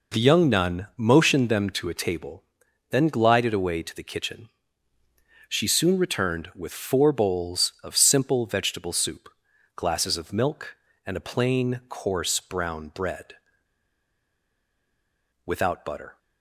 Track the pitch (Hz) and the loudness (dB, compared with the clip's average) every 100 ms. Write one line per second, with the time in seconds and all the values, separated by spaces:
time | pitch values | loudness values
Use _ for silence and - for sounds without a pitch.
0 | _ 110 120 170 160 101 90 87 - - | _ 2 6 6 6 4 2 -2 -8 -4
1 | 113 143 160 147 117 107 101 - 87 82 | 6 6 6 2 2 0 0 -4 -8 -6
2 | - 82 71 82 _ _ _ _ _ 120 | -4 -6 -8 -16 _ _ _ _ _ 0
3 | 156 120 113 120 120 104 90 82 80 - | 2 4 4 4 2 -2 -2 -4 -8 -14
4 | - - - - 110 _ _ _ _ _ | -10 -8 -8 -12 -20 _ _ _ _ _
5 | _ _ _ _ - - 104 - 165 185 | _ _ _ _ -8 -4 0 2 2 2
6 | 180 - 92 82 82 98 82 - - 131 | 0 0 -2 -2 -8 -12 -12 -10 -2 4
7 | 151 135 101 90 87 90 - _ 78 - | 4 4 0 0 -4 -2 -4 _ -6 2
8 | - 139 131 131 113 98 - - 87 - | 4 4 2 -2 0 -2 -4 -6 -6 -4
9 | - 76 - _ _ _ _ - 87 80 | -4 -8 -20 _ _ _ _ -4 -4 -2
10 | 98 85 80 101 135 - - - _ _ | -4 -4 -4 -2 -2 -4 -16 -18 _ _
11 | - 90 - - 123 131 123 123 _ - | -8 -8 -6 -2 0 0 -2 -4 _ -8
12 | 104 90 82 - _ 92 85 80 78 - | -4 -2 -2 -4 _ -6 -4 -6 -10 -6
13 | 90 73 - - _ _ _ _ _ _ | -6 -6 -14 -20 _ _ _ _ _ _
14 | _ _ _ _ _ _ _ _ _ _ | _ _ _ _ _ _ _ _ _ _
15 | _ _ _ _ - 87 92 82 - 71 | _ _ _ _ -8 -2 0 -2 -8 -12
16 | 67 - _ _ | -14 -20 _ _